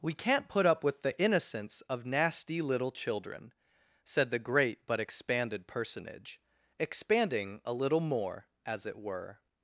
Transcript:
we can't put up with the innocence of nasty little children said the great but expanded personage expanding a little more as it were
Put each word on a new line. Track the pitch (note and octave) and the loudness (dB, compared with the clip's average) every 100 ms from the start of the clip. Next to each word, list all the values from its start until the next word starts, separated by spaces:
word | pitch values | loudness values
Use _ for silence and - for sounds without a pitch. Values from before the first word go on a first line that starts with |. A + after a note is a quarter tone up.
we | D#3+ | -4
can't | D#3+ A3+ C#4 - | -2 0 0 2
put | G3+ F3 | 4 6
up | D#3+ | 6
with | C#3+ C#3 | 2 0
the | C#3 - | -4 2
innocence | G3+ F#3+ - A2 G#2 - | 4 4 2 -4 -8 -10
of | - B2+ B2 | -6 -6 -2
nasty | C3+ E3 - - E3 | 2 2 0 -2 -2
little | D3 B2 B2+ | 0 2 0
children | - - G#2 F2+ - A#2+ _ _ _ _ _ - | -2 -2 -2 -4 -12 -14 _ _ _ _ _ -2
said | - B2 | 0 2
the | A#2+ | 0
great | A2+ C#3+ B2+ A2 - | 2 4 4 0 -2
but | A2+ | -2
expanded | A2 - - B2 A#2+ G2+ F2+ | 0 -4 0 0 0 -4 -6
personage | A#2+ A2 G#2+ E2+ - - - _ _ _ - | -6 -4 -4 -8 -12 -16 -18 _ _ _ -6
expanding | D#3+ - - A3 G#3+ A#2 G2 G#2 A#2 | -4 -4 2 2 2 0 -2 -8 -6
a | |
little | A#2+ C3+ D#3+ | -2 2 2
more | D#3+ B2+ F#2+ F2+ - _ - | 2 0 -2 -6 -14 _ -6
as | A2 G#2+ | -4 -4
it | G#2+ | -6
were | G#2 F#2 F#2+ G2+ _ _ | -8 -8 -8 -16 _ _